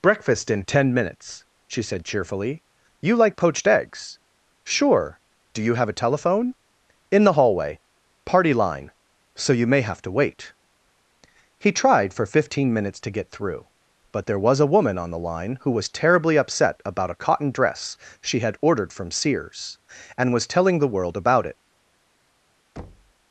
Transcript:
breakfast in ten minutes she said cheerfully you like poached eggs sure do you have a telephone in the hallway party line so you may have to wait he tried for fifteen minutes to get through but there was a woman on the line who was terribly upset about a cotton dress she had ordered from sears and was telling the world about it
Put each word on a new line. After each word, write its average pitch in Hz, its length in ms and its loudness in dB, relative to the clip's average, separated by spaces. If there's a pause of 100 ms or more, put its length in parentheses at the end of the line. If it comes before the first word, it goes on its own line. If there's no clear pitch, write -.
breakfast 175 480 2
in 101 160 -2
ten 139 300 2
minutes - 500 -6 (220)
she - 160 -6
said 95 220 -6
cheerfully 104 580 -6 (400)
you 196 120 2
like 233 220 2
poached - 300 0
eggs - 500 0 (480)
sure 110 540 0 (340)
do 113 80 -6
you 117 140 0
have 117 140 0
a 107 120 -6
telephone 180 540 0 (560)
in 202 120 6
the 190 140 6
hallway 90 440 2 (440)
party 175 300 2
line 80 380 -2 (440)
so - 160 -2
you 120 160 2
may 135 140 4
have 101 220 -6
to 92 80 -10
wait - 420 -4 (1040)
he 202 140 0
tried 139 400 2
for 110 120 -4
fifteen 139 460 0
minutes 101 300 -4
to 113 80 -8
get 98 200 -8
through 92 380 -10 (460)
but 104 120 -6
there 101 140 -2
was 131 220 2
a 143 100 2
woman 135 260 2
on 85 120 -8
the 85 160 -8
line 87 380 -6
who 135 80 0
was 110 180 -4
terribly 165 480 2
upset 131 480 0
about 92 240 -6
a - 120 -14
cotton 147 300 0
dress - 460 -4 (240)
she - 180 -4
had 110 220 -4
ordered 135 320 0
from 87 180 -12
sears - 680 -6 (360)
and 123 160 0
was 120 160 0
telling 180 320 2
the 135 140 0
world 92 240 -4
about 120 280 2
it - 120 -12 (1700)